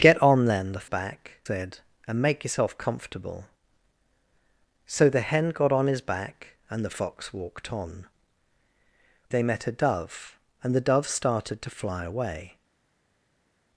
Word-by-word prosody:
"Get 160 Hz, 0 st, +11 dB
on, 135 Hz, -3 st, +8 dB
then," 95 Hz, -4 st, +1 dB
the 100 Hz, -, -9 dB
back -, -, -7 dB
said, 95 Hz, 0 st, -6 dB, 0.3 s
"and 115 Hz, +2 st, -1 dB
make 150 Hz, +1 st, +2 dB
yourself 135 Hz, -, 0 dB
comfortable." -, -, -6 dB, 1.4 s
So 150 Hz, -2 st, +6 dB
the 135 Hz, -1 st, +3 dB
hen 155 Hz, +7 st, +2 dB
got 145 Hz, -3 st, +3 dB
on 135 Hz, 0 st, +4 dB
his 135 Hz, -2 st, +1 dB
back 100 Hz, -6 st, -7 dB
and 110 Hz, +1 st, -4 dB
the 105 Hz, -, -6 dB
fox -, -, -6 dB
walked -, -, -10 dB
on. -, -, -9 dB, 1.2 s
They 120 Hz, -1 st, +1 dB
met 115 Hz, -1 st, -1 dB
a 120 Hz, -, -1 dB
dove, 115 Hz, -, -2 dB, 0.2 s
and 125 Hz, +1 st, 0 dB
the 130 Hz, -, +3 dB
dove 135 Hz, +2 st, +4 dB
started 110 Hz, -4 st, -1 dB
to -, -, -8 dB
fly 90 Hz, -7 st, -6 dB
away. 85 Hz, -, -6 dB
125 Hz, 145 wpm, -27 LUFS, 105-140 Hz, 1.4 s, Get